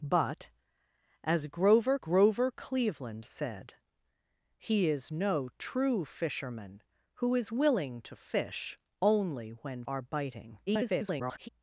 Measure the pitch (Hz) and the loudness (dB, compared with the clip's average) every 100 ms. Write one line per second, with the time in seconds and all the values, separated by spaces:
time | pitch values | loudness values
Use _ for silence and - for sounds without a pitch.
0 | 143 175 120 151 - _ _ _ _ _ | 2 2 2 -4 -12 _ _ _ _ _
1 | _ _ - 165 143 - 196 226 220 185 | _ _ 0 0 -2 2 6 6 4 -2
2 | 160 180 208 208 254 - - 262 233 - | 4 6 6 6 -2 -2 -4 0 0 -2
3 | 120 110 110 - 135 101 - - _ _ | -8 -8 -10 -6 -6 -6 -14 -20 _ _
4 | _ _ _ _ _ _ - 214 170 143 | _ _ _ _ _ _ -2 2 2 0
5 | - 156 202 165 127 _ - 254 269 226 | -2 -2 0 0 -2 _ -4 0 0 0
6 | 151 - 160 - 127 117 98 101 _ _ | -2 -4 -4 -4 -6 -8 -10 -16 _ _
7 | _ - 247 247 220 233 302 233 139 120 | _ -4 0 0 0 2 2 2 -2 -6
8 | - 127 - 208 107 - - - _ _ | -12 -18 -2 -2 -2 -8 -10 -12 _ _
9 | 202 214 190 131 113 113 139 127 120 135 | 4 4 0 -4 -8 -8 -8 -6 -4 -6
10 | 127 151 143 117 110 110 - 214 233 170 | -4 -4 -4 -8 -16 -10 -2 0 0 0
11 | 190 151 127 - - _ | 0 -2 -4 -6 -16 _